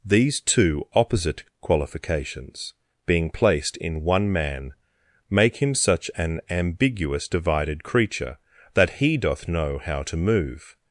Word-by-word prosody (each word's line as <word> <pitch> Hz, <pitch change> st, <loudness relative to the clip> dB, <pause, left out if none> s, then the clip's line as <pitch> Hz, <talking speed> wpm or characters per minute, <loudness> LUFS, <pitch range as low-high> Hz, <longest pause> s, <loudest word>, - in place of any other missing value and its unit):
These 120 Hz, +7 st, +3 dB
two 75 Hz, -4 st, +3 dB
opposite -, -, +1 dB, 0.2 s
Qualifications, -, -, -3 dB, 0.3 s
being 85 Hz, -2 st, +2 dB
placed -, -, +1 dB
in 80 Hz, -2 st, -6 dB
one 95 Hz, +4 st, +2 dB
Man, 70 Hz, -7 st, -3 dB, 0.6 s
make 105 Hz, +4 st, +4 dB
him 140 Hz, -1 st, 0 dB
such 130 Hz, -, +3 dB
an 80 Hz, -1 st, -3 dB
ambiguous 85 Hz, -, -1 dB
divided 75 Hz, -3 st, -2 dB
Creature, 115 Hz, -4 st, -1 dB, 0.4 s
that -, -, +6 dB
he 150 Hz, +3 st, +2 dB
doth 125 Hz, -, -3 dB
know 75 Hz, -4 st, -2 dB
how 70 Hz, -2 st, -5 dB
to 80 Hz, -, -7 dB
move. 90 Hz, -, -1 dB
85 Hz, 125 wpm, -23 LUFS, 75-105 Hz, 0.6 s, that